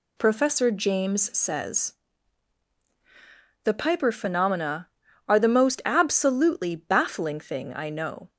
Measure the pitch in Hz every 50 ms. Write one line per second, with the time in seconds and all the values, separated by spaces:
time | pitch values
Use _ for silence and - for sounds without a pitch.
0 | _ _ _ _ - 220 214 220 285 294 - - 254 240 214 190 - 196 196 190
1 | 190 196 196 196 - - - - - - 156 139 98 92 - - - - _ _
2 | _ _ _ _ _ _ _ _ _ _ _ _ _ _ _ _ _ _ _ _
3 | _ _ _ - - - - - _ _ _ _ _ 220 208 214 - 311 349 330
4 | 320 247 220 - - 190 180 175 185 196 190 170 160 147 147 165 175 _ _ _
5 | _ _ _ _ _ - 208 214 214 226 240 254 262 262 - - - 208 240 320
6 | 349 277 - - - 277 254 254 302 339 - - 180 175 170 160 _ _ 190 240
7 | 320 - - - 170 151 147 156 - - 156 131 123 123 - - 156 156 156 151
8 | 160 147 - - - - _